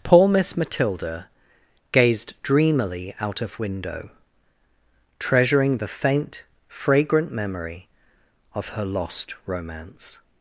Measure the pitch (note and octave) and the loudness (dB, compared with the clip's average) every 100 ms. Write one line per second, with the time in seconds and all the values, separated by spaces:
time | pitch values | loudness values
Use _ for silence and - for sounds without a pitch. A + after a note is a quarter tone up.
0 | - F3 G3 G3 F3+ E3+ D#3+ - A#2 F2+ | 8 8 8 4 2 -2 -4 -2 -2 -2
1 | E2 E2 - _ _ _ _ _ _ B2+ | -6 -8 -12 _ _ _ _ _ _ 4
2 | A#2+ A2 - - - C#3 D#3+ D3 G2 F2+ | 4 2 -4 -8 0 2 4 2 -2 -6
3 | F#2 - G#2+ - A2+ - G#2 F#2+ F#2 D#2+ | -10 -6 -6 -4 -8 -6 -6 -4 -6 -10
4 | - _ _ _ _ _ _ _ _ _ | -12 _ _ _ _ _ _ _ _ _
5 | _ _ - C3 B2+ C#3+ C#3 B2+ G#2 - | _ _ 0 2 4 2 2 0 -4 -2
6 | C#3 C#3 D3 - - _ _ - - C#3 | 0 0 -4 -14 -20 _ _ -6 2 2
7 | D3+ D#3 D#3+ A#2 G#2 F#2 E2 E2+ - _ | 4 0 0 -6 -6 -6 -8 -10 -18 _
8 | _ _ _ _ _ G#2 - - G2 F#2+ | _ _ _ _ _ -10 -8 -6 -4 -4
9 | E2+ - - - - F2+ E2 D#2+ E2 - | -4 -8 -12 -14 -8 -8 -8 -12 -14 -18
10 | - - _ _ | -18 -18 _ _